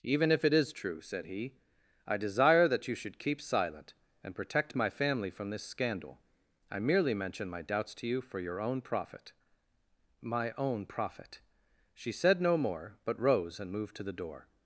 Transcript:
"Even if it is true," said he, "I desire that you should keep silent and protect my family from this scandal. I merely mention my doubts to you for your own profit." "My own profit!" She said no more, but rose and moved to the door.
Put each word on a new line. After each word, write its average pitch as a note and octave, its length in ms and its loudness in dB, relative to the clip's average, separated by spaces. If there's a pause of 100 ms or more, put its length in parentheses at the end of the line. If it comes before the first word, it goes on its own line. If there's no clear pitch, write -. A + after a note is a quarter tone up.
"Even D3+ 280 4
if D#3+ 120 4
it D3+ 100 6
is D#3 200 4
true," E2+ 260 -6
said F2 280 -8
he, G#2 260 -6 (540)
"I G#2+ 100 0
desire C3+ 500 6
that B2+ 200 0
you B2 80 -2
should - 240 -10
keep C#3+ 200 -2
silent E2 540 -2 (300)
and G2 120 -8
protect - 400 -2
my A2+ 140 2
family C3 400 -2
from G2+ 220 -8
this G#2 120 -6
scandal. G2 560 -4 (520)
I G2 80 -6
merely C#3+ 340 4
mention F#2+ 360 -4
my F2 120 -6
doubts G#2 340 -2
to - 120 -6
you B2+ 140 0
for - 180 -8
your F2 200 -4
own B2 220 -2
profit." - 520 -6 (840)
"My A#2 380 -2
own B2 300 0
profit!" - 540 -6 (520)
She - 180 -6
said F3+ 300 4
no F3 160 4
more, G2+ 480 -2
but A2+ 140 0
rose G#2+ 400 2
and F#2 120 -6
moved G#2 260 -4
to G#2+ 60 -8
the G2 100 -4
door. E2 340 -8 (180)